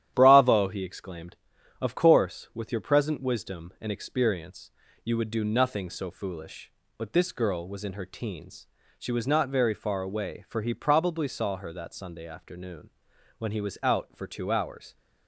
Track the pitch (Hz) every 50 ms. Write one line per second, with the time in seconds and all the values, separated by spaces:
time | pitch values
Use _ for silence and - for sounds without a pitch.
0 | _ _ _ 123 127 131 139 139 131 123 117 104 98 90 98 101 95 90 - -
1 | - 95 87 85 82 87 - _ _ _ _ _ _ - _ _ 131 120 - -
2 | - 165 160 127 95 90 - - - _ _ 113 110 - 123 110 - - 143 147
3 | 143 147 151 - 135 127 123 107 - - 95 85 82 87 - _ - 107 101 -
4 | - - _ 123 123 113 98 85 80 87 - - - - _ _ _ _ _ _
5 | _ 117 117 113 117 110 107 113 107 107 107 123 131 127 - 104 95 87 - -
6 | 98 87 - - 104 95 87 80 78 - - - - _ _ _ _ _ _ _
7 | 117 104 - 170 180 - - - 120 104 92 85 85 92 101 95 98 101 95 101
8 | 92 - - - 123 110 92 76 82 92 - - - _ _ _ _ _ _ _
9 | - - 120 120 110 127 147 156 147 127 135 131 123 113 104 - - 107 101 95
10 | 95 95 98 107 101 90 78 85 - _ - 113 107 120 117 - - - 143 160
11 | 160 180 165 165 151 131 - - 113 101 98 92 98 85 82 90 82 - - -
12 | 95 90 85 82 82 82 80 87 _ - 90 90 90 92 87 76 78 - _ _
13 | _ _ _ _ _ _ _ _ 110 104 104 107 101 101 - - - 131 117 95
14 | - _ - - 101 - - - 92 95 113 107 92 73 - - - - _ _
15 | _ _ _ _ _